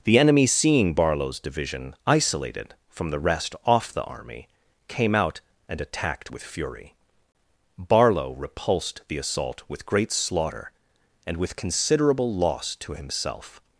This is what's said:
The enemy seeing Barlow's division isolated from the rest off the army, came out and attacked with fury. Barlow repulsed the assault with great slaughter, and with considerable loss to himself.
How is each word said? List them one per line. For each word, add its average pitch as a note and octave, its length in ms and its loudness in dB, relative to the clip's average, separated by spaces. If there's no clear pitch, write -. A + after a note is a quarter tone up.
The A2 140 6
enemy C#3+ 300 8
seeing B2+ 460 4
Barlow's D2+ 460 0
division C#2 560 -8
isolated D2 680 0
from E2 220 -6
the D2 80 -4
rest D#2+ 360 -2
off A#2+ 280 2
the - 100 -4
army, A#2 460 -14
came A2 280 0
out F2+ 260 0
and - 140 -8
attacked - 520 -6
with B1 140 -12
fury. B1 520 -10
Barlow F#2 560 4
repulsed - 720 -4
the D2+ 100 -6
assault C2+ 500 -6
with - 180 -10
great G#2+ 260 0
slaughter, D#2+ 600 -4
and E2 120 -4
with F2 180 -4
considerable C3 800 0
loss E2+ 420 0
to - 180 -10
himself. - 680 -8